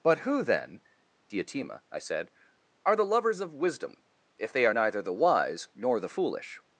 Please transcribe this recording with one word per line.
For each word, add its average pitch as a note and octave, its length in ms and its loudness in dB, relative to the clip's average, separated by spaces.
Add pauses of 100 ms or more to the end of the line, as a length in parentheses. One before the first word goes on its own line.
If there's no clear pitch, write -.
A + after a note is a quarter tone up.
'But D#3+ 160 4
who C4+ 240 0
then, D#2 380 -2 (480)
Diotima,' F2+ 600 -6
I - 80 -6
said, - 320 -6 (540)
'are G3+ 100 4
the G#3 100 2
lovers G#3+ 360 0
of F3 120 -8
wisdom, D3 520 -4 (320)
if - 160 -6
they B2+ 120 4
are G#2+ 100 6
neither G#2+ 280 2
the F#2 140 -4
wise F#2 600 2
nor A#2 260 0
the F2+ 100 -6
foolish?' - 500 -4 (200)